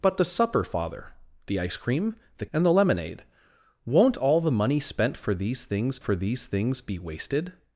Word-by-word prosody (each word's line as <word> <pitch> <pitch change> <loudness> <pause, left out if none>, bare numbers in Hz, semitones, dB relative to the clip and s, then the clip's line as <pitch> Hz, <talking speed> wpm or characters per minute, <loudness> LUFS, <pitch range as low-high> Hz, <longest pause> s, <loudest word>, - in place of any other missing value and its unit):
"But 190 -1 +2
the 180 - +4
supper, 230 +7 +2
father, 85 -1 -7 0.3
the 100 -1 -2
ice 90 +1 -3
cream, 175 - -2 0.2
the - - -6
and 165 +3 +2
the 170 - +6
lemonade, 135 - +2 0.6
won't 210 - +5
all 145 +5 +3
the 160 -1 +1
money 125 +6 +2
spent 120 -5 +1
for 105 - -2
these 110 +8 -1
things 125 +6 -2
for 105 -5 -2
these 105 +7 -2
things 120 +6 -2
be 100 -7 -7
wasted?" 140 - -4
125 Hz, 185 wpm, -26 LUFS, 100-165 Hz, 0.6 s, the